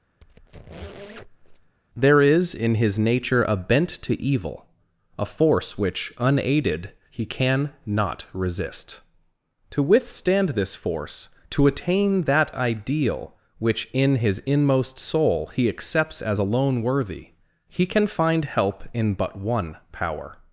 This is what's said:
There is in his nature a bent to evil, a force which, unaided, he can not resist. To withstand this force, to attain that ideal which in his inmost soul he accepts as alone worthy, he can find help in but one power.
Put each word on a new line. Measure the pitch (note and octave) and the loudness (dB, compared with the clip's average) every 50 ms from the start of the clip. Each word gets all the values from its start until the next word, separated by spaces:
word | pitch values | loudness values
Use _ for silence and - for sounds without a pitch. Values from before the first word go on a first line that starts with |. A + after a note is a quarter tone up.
| _ _ _ _ - _ _ - - _ - - - - E3 E3 F#3+ G3 - - G3+ G#3 G#3+ A3 - - - _ - - - _ _ _ _ _ _ _ _ | _ _ _ _ -20 _ _ -20 -20 _ -20 -20 -20 -18 -16 -16 -14 -14 -14 -16 -18 -16 -18 -18 -20 -20 -20 _ -20 -20 -20 _ _ _ _ _ _ _ _
There | B2 A#2+ C#3 D3 D3 | 2 4 6 8 8
is | C#3+ C#3+ D3+ E3+ F#3 E3+ - | 8 6 6 4 2 0 -2
in | - A2+ A2+ A2+ | -2 0 2 2
his | G#2+ A#2 G#2+ G2 G#2+ | 4 2 2 2 2
nature | G#2+ A2+ A#2+ B2+ - - C3 B2 | 2 2 2 0 0 0 2 2
a | - - G#2+ | 2 2 0
bent | F#2+ F2+ - A#2 C#3 F3 F3+ - - | -2 2 2 2 2 2 0 -4 -10
to | - - A#2+ - | -4 -4 -4 -2
evil, | - C3+ C#3+ A2+ F2 D2+ - - - _ _ _ _ _ _ _ _ _ _ - | 0 -2 -2 0 -2 -6 -10 -10 -18 _ _ _ _ _ _ _ _ _ _ -6
a | G#2 | -6
force | - - - D#3 D#3+ B2+ F#2 - - - | -6 0 2 4 4 4 2 0 -4 -4
which, | - G2+ F2+ F2 - - - - | -2 -2 -2 -2 -4 -10 -10 -6
unaided, | - A#2+ C3 C#3 C#3 - B2+ C#3+ D3+ B2+ F#2 D#2 E2 F2+ - - _ _ _ | 0 2 2 2 2 2 0 0 0 0 0 -2 -2 -6 -12 -14 _ _ _
he | _ - A2 | _ -8 -8
can | - - - C3 B2+ C3 C3+ C#3+ D3 - _ _ | -8 -2 -2 0 0 2 0 -2 -4 -6 _ _
not | A2 G#2 G#2+ G#2 E2+ - - - - | -2 -2 0 0 -2 -4 -8 -12 -12
resist. | - F#2 F#2 F2+ E2+ F#2+ E2 B1+ - - - - - - _ _ _ _ _ _ _ _ _ _ _ _ _ _ | -6 -2 -2 -2 -2 -2 -4 -6 -6 -8 -10 -10 -14 -16 _ _ _ _ _ _ _ _ _ _ _ _ _ _
To | - D3+ | -4 -2
withstand | C#3 D3 G3 B3+ - - - - - F3+ F#3+ G3 G3 E3+ | 2 4 4 2 2 0 -6 -2 0 0 2 2 0 0
this | B2 G#2 F#2+ - - | 0 -2 -2 -2 -4
force, | - - G2 E2 D#2 D2 - - - - - - _ _ _ | -6 -4 -4 -4 -4 -6 -8 -8 -10 -10 -14 -18 _ _ _
to | - - C#3+ | 0 2 2
attain | C#3+ C#3 - - - F3+ G3 G3+ G3+ G3 F#3+ E3+ | 2 2 0 -2 0 0 2 2 2 2 0 2
that | - C#3 D#3 D3+ - - | 2 2 2 2 0 -2
ideal | A#2+ B2+ A#2+ A#2 G#2+ G#2 - C#3+ D#3 C#3+ G#2+ D#2+ B1 - - _ _ _ _ _ - | -4 -2 -2 -2 -4 -4 -4 -2 0 0 0 -2 -4 -8 -12 _ _ _ _ _ -2
which | A2 A2+ A2 - - - | 0 0 0 0 -6 -4
in | - C3 C3+ C#3 C#3 | 0 2 2 4 2
his | B2 A#2 G#2+ F#2+ A2 | 2 2 0 0 0
inmost | - C3 C#3+ C#3+ D3 C#3 C3+ C3 B2+ - - - | 0 0 2 2 4 4 2 2 0 -2 -6 -8
soul | - - - D#3+ D#3 A#2+ F2 D#2 D#2 | -8 -2 0 2 2 2 2 0 -2
he | - - - B2 | -4 -2 0 0
accepts | G#2+ F2+ - - - - D#3+ D#3 - - - | 0 0 -2 -6 0 0 0 0 0 -6 -8
as | - A2 G#2 | -4 -2 0
alone | G#2+ G2+ G2 A2 B2+ C#3 C#3 B2+ A#2+ A2 | 0 0 0 0 0 0 0 0 0 -2
worthy, | B2 C3 C#3 B2 G2 E2 C#2 - _ _ _ _ _ _ _ _ | 0 0 0 -2 -4 -8 -12 -14 _ _ _ _ _ _ _ _
he | _ - - F3+ | _ -2 -2 -2
can | F3+ - G#3+ G#3 | 2 2 0 0
find | G3+ - - E3 D#3+ D#3+ E3 D3+ | 0 0 0 0 2 2 0 -2
help | C#3 - A#2+ G2+ G2 - - - - - | -2 0 0 0 0 -2 -6 -12 -6 -4
in | A2+ A2 G#2+ G2 | -2 0 0 0
but | - F#2+ - - | 0 -2 -4 -4
one | G2 G2 A2 A#2+ A2+ F2+ D#2+ D2+ - _ _ | -8 -4 -2 -2 -2 -4 -6 -10 -14 _ _
power. | - - F#2 E2 D#2 D2+ C#2+ C#2+ - - - _ | -8 -6 -4 -4 -4 -6 -10 -14 -16 -20 -20 _